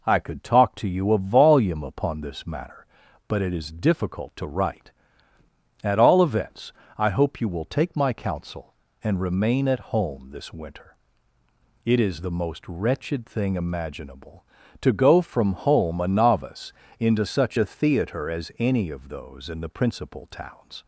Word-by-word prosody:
I - - +4
could - - -11
talk 125 -1 +5
to 105 - -5
you 95 +3 -1
a 110 - +5
volume 100 - +5
upon 75 +3 -6
this 70 -2 -10
matter, - - -11 0.4
but 105 -2 -1
it 90 -2 -2
is 80 -3 -6
difficult 80 +1 -2
to - - -7
write. - - -4 0.9
At 100 +1 0
all 180 +10 +8
events 165 - -4 0.2
I 105 0 +2
hope 140 +7 +1
you 115 - 0
will 85 -5 -5
take 160 - -1
my 140 -4 +1
counsel - - -9 0.3
and 100 -4 -1
remain 110 +9 0
at 130 -1 -2
home 75 -12 -3
this 70 - -12
winter. - - -15 0.9
It 120 +1 +3
is 95 -8 -1
the 90 0 -5
most 85 -1 -5
wretched 115 - -3
thing 100 -4 -3
imaginable 80 -5 -8 0.4
to - - +4
go 140 +7 +6
from 115 - -1
home 90 - +1
a 90 - -1
novice 110 +2 +1 0.3
into 110 -2 +2
such 125 +3 0
a 110 - +3
theatre 150 +7 -1
as 85 -1 -6
any 120 -6 +1
of - - -12
those - - -13
in 80 -1 -8
the 80 - -7
principal 120 +8 -5
towns. - - -14
100 Hz, 165 wpm, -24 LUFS, 85-120 Hz, 0.9 s, all